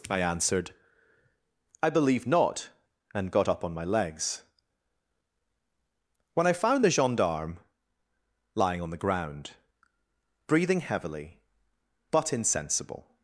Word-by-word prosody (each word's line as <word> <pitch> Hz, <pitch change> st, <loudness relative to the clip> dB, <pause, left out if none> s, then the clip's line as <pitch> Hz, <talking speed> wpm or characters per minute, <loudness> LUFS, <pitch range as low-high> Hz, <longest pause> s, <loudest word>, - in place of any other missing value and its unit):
I 100 Hz, -1 st, 0 dB
answered 85 Hz, +1 st, 0 dB, 1.1 s
I 160 Hz, -, +5 dB
believe 135 Hz, -7 st, +2 dB
not, -, -, +2 dB, 0.4 s
and 95 Hz, -3 st, -4 dB
got -, -, +3 dB
up -, -, -1 dB
on 90 Hz, -1 st, -5 dB
my 80 Hz, 0 st, -7 dB
legs, 85 Hz, -5 st, -2 dB, 1.9 s
when 170 Hz, +1 st, +3 dB
I 180 Hz, -, +5 dB
found 225 Hz, +7 st, +3 dB
the 205 Hz, -, +8 dB
gendarme 85 Hz, -, +1 dB, 0.9 s
lying 90 Hz, -2 st, 0 dB
on 85 Hz, -, -7 dB
the 85 Hz, -, -9 dB
ground, 85 Hz, -7 st, -4 dB, 0.9 s
breathing 180 Hz, +4 st, +3 dB
heavily, 85 Hz, -, -7 dB, 0.7 s
but 155 Hz, -2 st, +2 dB
insensible. 115 Hz, -4 st, -1 dB
100 Hz, 110 wpm, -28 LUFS, -, 1.9 s, the